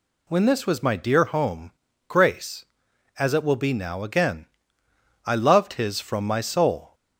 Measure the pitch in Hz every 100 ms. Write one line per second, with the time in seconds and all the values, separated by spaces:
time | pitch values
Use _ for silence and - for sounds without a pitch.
0 | _ _ _ 170 220 277 - 156 135 101
1 | 117 147 165 156 131 82 82 _ _ _
2 | _ 180 175 - - - _ _ _ _
3 | _ - 135 151 151 131 139 123 90 90
4 | 107 170 160 82 80 _ _ _ _ _
5 | _ _ - 117 123 196 196 - 107 98
6 | - 107 104 110 - 175 156 85 - _
7 | _